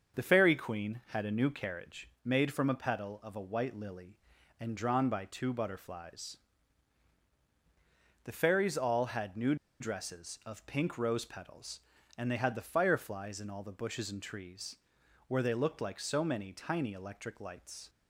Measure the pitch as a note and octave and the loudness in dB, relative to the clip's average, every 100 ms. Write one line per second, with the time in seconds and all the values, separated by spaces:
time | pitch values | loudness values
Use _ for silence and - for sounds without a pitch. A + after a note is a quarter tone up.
0 | _ - - F#3 F#3+ D3 - A2 G#2 A#2 | _ -8 6 10 10 8 0 -2 -2 -4
1 | - A2 G#2 G#2+ C#3 C#3+ G2+ F2 - - | -4 -2 0 2 2 0 -6 -6 -10 -16
2 | - _ A#2+ C3 C#3+ - C#3 B2+ C3+ G#2+ | -18 _ 2 4 4 2 2 2 0 -2
3 | G2+ G#2 A2 G#2 F#2+ A2 B2+ G#2+ G#2 F#2 | -4 -8 -8 -8 -4 -2 -2 -4 -10 -10
4 | F2+ - _ _ _ _ A#2 G#2 A#2+ B2 | -16 -20 _ _ _ _ -8 -2 2 4
5 | C3 G#2 G2 - B2+ A#2+ G#2+ F#2+ - F2 | 4 0 -4 -4 -4 -2 -4 -4 -10 -12
6 | E2+ - - - _ _ _ _ _ _ | -12 -12 -14 -14 _ _ _ _ _ _
7 | _ _ _ _ _ _ _ _ _ _ | _ _ _ _ _ _ _ _ _ _
8 | _ _ - - D#3+ F#3+ G3 C#3+ B2+ A#2 | _ _ -12 4 6 6 4 2 2 4
9 | B2 A#2+ G#2 F#2+ B2 D3 _ _ A2 F#2+ | 2 -2 -4 0 2 2 _ _ -6 -4
10 | - F2 E2+ - - G#2+ - C#3 E3 - | -6 -10 -14 -12 -12 -14 -6 -2 -2 0
11 | A#2 A#2 - F#2+ F#2 - - - _ _ | 2 2 -2 -12 -14 -14 -14 -14 _ _
12 | _ - A#2+ A#2+ C3 A2+ - D#3+ F#3+ D#3 | _ -4 -2 2 2 0 0 2 4 2
13 | - G2+ G2+ G2+ G#2 G2+ G2+ F#2+ A#2 - | 0 -8 -8 -8 -8 -8 -10 -6 -4 -4
14 | G2+ G2+ - G#2+ F2+ F#2 - - _ _ | -4 -6 -6 -10 -10 -10 -12 -12 _ _
15 | _ _ _ B2+ B2 A2+ D3+ - G#2 - | _ _ _ 0 2 2 0 0 -6 -4
16 | - C#3+ E3 A#2 F#2+ F2+ - E3+ A2+ F#2+ | -2 0 2 0 -4 -10 -4 -2 -2 -4
17 | G2 G2+ A#2 - G2 F2+ - - - _ | -10 -8 -10 -8 -10 -10 -14 -16 -16 _